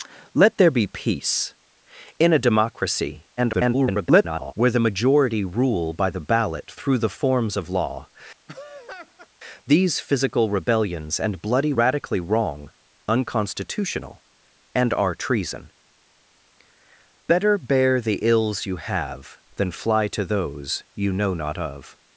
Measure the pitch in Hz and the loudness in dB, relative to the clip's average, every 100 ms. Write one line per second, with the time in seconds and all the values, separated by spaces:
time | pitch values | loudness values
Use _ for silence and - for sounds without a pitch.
0 | - - - - 208 - 175 127 101 - | -20 -20 -4 4 4 6 4 6 0 -2
1 | - 76 - - - _ _ _ _ - | -2 -2 -2 -4 -6 _ _ _ _ -20
2 | - _ 170 156 113 107 113 - 98 - | -20 _ 4 4 4 2 2 -2 -4 -2
3 | 73 78 - - 123 - 123 123 131 98 | -4 -6 -12 -2 0 2 2 2 2 0
4 | 90 175 131 82 69 - 123 117 113 95 | 4 4 4 -4 -6 0 2 4 0 2
5 | 123 147 131 110 95 98 131 98 80 82 | 4 4 4 0 -2 0 0 0 -2 0
6 | 95 87 78 113 104 78 - - - 127 | -2 -2 0 0 0 -4 -10 -8 -2 0
7 | 104 - 135 131 113 98 82 92 76 67 | 0 0 0 0 0 -4 -2 -2 -2 -6
8 | - - - - - - 587 587 480 381 | -14 -20 -20 -20 -20 -18 -18 -18 -16 -18
9 | 330 _ 339 _ - - - 156 185 - | -18 _ -20 _ -20 -18 2 2 4 -2
10 | - 135 131 127 110 101 85 113 104 85 | -2 -2 0 2 2 0 0 0 0 -4
11 | 78 - 107 90 104 123 151 123 120 139 | -6 -4 -4 -2 0 0 0 2 2 0
12 | - 101 85 110 95 73 73 _ _ _ | -2 -4 0 0 0 -6 -14 _ _ _
13 | - 117 127 117 104 - 95 - 202 - | -2 0 0 -2 -4 -6 -6 -4 -4 -6
14 | 65 - _ _ _ _ _ 127 123 - | -10 -16 _ _ _ _ _ -2 0 2
15 | 98 85 - 120 90 58 - _ _ _ | 0 -2 -2 -2 -2 -10 -14 _ _ _
16 | _ _ _ _ _ _ _ _ _ _ | _ _ _ _ _ _ _ _ _ _
17 | _ _ - 175 208 208 131 135 131 127 | _ _ 0 2 4 0 2 2 4 2
18 | 113 104 113 113 110 101 95 90 - 95 | 0 0 2 4 2 -2 -6 -6 -4 -4
19 | 71 67 69 - _ - 95 - 113 110 | -4 -10 -16 -20 _ -4 -4 -2 0 0
20 | 107 - 92 104 80 73 69 - - - | 0 -4 -2 -2 -2 -6 -8 -10 -10 -4
21 | 98 92 104 87 76 78 78 69 - - | -2 0 -2 -2 -4 -4 -6 -8 -16 -20
22 | _ | _